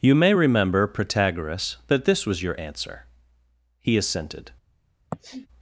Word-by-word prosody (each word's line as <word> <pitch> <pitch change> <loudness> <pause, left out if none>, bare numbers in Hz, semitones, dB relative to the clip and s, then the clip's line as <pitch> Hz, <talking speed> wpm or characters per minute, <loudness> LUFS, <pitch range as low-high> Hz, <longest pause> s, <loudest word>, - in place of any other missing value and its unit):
(You 135 +2 +7
may 175 +6 +6
remember, 105 - +3
Protagoras, 95 -5 -2
that 140 -2 +1
this 195 - +2
was 95 -4 -3
your 85 -1 -5
answer.) 75 -6 -10 0.7
He 110 - +1
assented. 105 - -4
100 Hz, 120 wpm, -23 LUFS, 90-135 Hz, 0.7 s, You